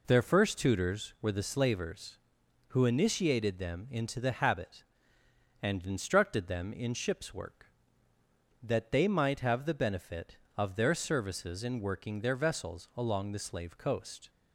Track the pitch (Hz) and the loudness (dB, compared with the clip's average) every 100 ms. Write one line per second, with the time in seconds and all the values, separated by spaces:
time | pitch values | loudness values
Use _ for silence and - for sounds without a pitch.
0 | - 123 - 180 214 - 139 98 90 104 | 8 6 8 4 4 2 2 4 2 -2
1 | - - 110 101 98 143 135 98 85 98 | -8 -4 -2 0 -2 0 2 2 -4 -10
2 | - - _ _ _ _ _ 127 123 120 | -16 -20 _ _ _ _ _ 2 4 4
3 | 220 - 175 123 104 90 90 87 120 113 | 2 2 2 2 2 -2 -6 -6 -6 -6
4 | 113 127 127 120 135 92 87 - _ _ | -4 -2 -4 2 2 2 -4 -18 _ _
5 | _ _ _ _ _ _ 104 98 92 95 | _ _ _ _ _ _ -2 -2 -4 -6
6 | - 190 202 113 90 90 92 113 120 120 | 2 2 4 -2 -2 -4 -4 -6 -6 -2
7 | - 190 - 95 90 _ - _ _ _ | -2 -4 -6 -10 -12 _ -20 _ _ _
8 | _ _ _ _ _ _ 113 117 - 131 | _ _ _ _ _ _ 0 0 2 2
9 | 196 185 139 139 127 120 143 151 113 92 | 2 2 0 0 0 0 -2 0 0 -2
10 | - 85 - - _ - 101 95 120 170 | -6 -10 -10 -18 _ -4 -2 2 2 2
11 | - 151 98 92 87 90 120 127 101 95 | 0 -2 -2 -6 -8 -6 -4 -4 -4 -6
12 | 104 104 117 131 160 156 85 87 - - | -6 -4 -2 0 -2 -2 -8 -10 -12 -6
13 | 120 101 101 101 - 87 87 - 143 101 | -2 -2 -2 -6 -8 -8 -10 -6 -4 -4
14 | - - - _ _ | -6 -18 -20 _ _